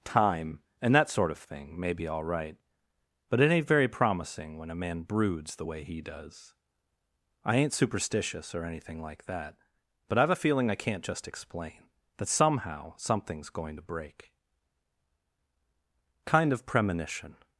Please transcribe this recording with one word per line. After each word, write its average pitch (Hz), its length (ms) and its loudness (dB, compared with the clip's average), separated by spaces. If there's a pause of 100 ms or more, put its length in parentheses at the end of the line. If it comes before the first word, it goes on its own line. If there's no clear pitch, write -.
Time, 80 580 2 (200)
and 123 140 4
that 147 140 6
sort 87 220 2
of 76 60 -6
thing, 73 420 -12
may 87 140 -2
be 85 140 -4
all 80 160 -4
right, 80 340 -4 (720)
but 120 100 2
it 147 120 6
ain't 165 160 2
very 147 200 6
promising 87 720 0
when 80 140 -10
a 82 40 -6
man 87 260 -4
broods 90 540 -2
the 82 100 -6
way 80 200 -6
he 80 180 -8
does. 76 540 -16 (880)
I 110 120 2
ain't 143 180 2
superstitious 101 840 -2
or 82 80 -4
anything 80 380 -8
like 76 240 -12
that, 87 320 -8 (500)
but 110 100 2
I've 147 120 6
a 180 60 4
feeling 135 360 2
I 98 60 0
can't 98 280 -4
just - 240 -8
explain - 600 -12 (300)
that 101 100 -4
somehow 85 680 0
something's 85 540 -2
going 78 280 -8
to 76 60 -14
break. 80 520 -10 (1900)
Kind 160 260 4
of 123 140 -2
premonition. 85 720 0 (240)